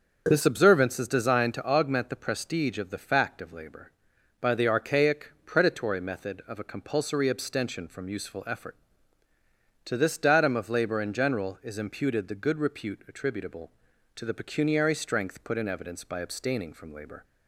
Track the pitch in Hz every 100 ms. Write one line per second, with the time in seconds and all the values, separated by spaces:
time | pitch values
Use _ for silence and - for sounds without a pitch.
0 | _ _ - 151 143 113 185 170 127 -
1 | 123 135 113 123 120 117 127 147 139 131
2 | 117 - - 110 - 165 139 101 92 -
3 | - 139 113 - 82 85 78 - - _
4 | _ _ _ _ 123 117 117 110 - 143
5 | 147 147 - _ - 165 180 - 113 92
6 | 92 92 104 95 - 104 - 101 - 147
7 | 147 147 135 127 - 135 120 - 82 -
8 | 92 101 - 98 113 120 - - _ _
9 | _ _ _ _ _ _ _ _ - 120
10 | 156 - 147 156 151 120 101 117 113 110
11 | 104 104 139 120 95 92 123 104 104 -
12 | 139 117 92 101 139 156 147 - 110 95
13 | - - 139 107 90 85 80 _ _ _
14 | _ - 113 113 - - 151 151 156 151
15 | - 113 95 - - 113 107 92 85 87
16 | - 90 87 - 131 127 82 - 80 73
17 | 73 - _ _